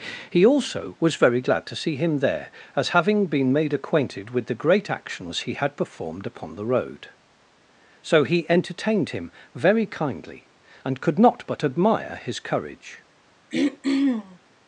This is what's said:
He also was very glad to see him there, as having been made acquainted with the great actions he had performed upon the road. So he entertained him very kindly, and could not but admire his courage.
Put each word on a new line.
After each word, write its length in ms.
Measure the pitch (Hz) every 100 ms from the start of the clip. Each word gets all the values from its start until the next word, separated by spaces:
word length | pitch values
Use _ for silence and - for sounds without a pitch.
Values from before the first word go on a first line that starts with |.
| - - -
He 140 | 175
also 520 | 208 285 - - 87 -
was 160 | 160
very 260 | - 139 123
glad 260 | 131 85 -
to 80 |
see 200 | 120 175
him 220 | 131 165 147
there, 320 | 127 80 69 - -
as 140 | - 127
having 380 | 175 170 208 185
been 260 | 151 131
made 200 | 143 156
acquainted 580 | 143 - 160 127 - 104
with 160 | 123 117
the 80 |
great 340 | 117 151 202 -
actions 520 | 147 - - 85 -
he 120 | -
had 240 | - 143 -
performed 480 | - - 82 85
upon 300 | - - 78
the 100 | 80
road. 440 | 110 123 69 71 - _ _ _ _ _ _ _ _ _
So 220 | - 165
he 260 | 117 175 -
entertained 600 | 175 175 170 214 220 131
him 220 | 107 85 - -
very 320 | - 156 220
kindly, 640 | 208 - 151 85 - 67 _ _ _ -
and 180 | 139 135
could 180 | - 156
not 260 | 233 -
but 180 | - 123
admire 560 | 147 127 202 127 69 87
his 160 | - -
courage. 640 | - 135 73 67 - - _ _ _ _ _ 240 277 - 277 269 277 226 190 180 _ _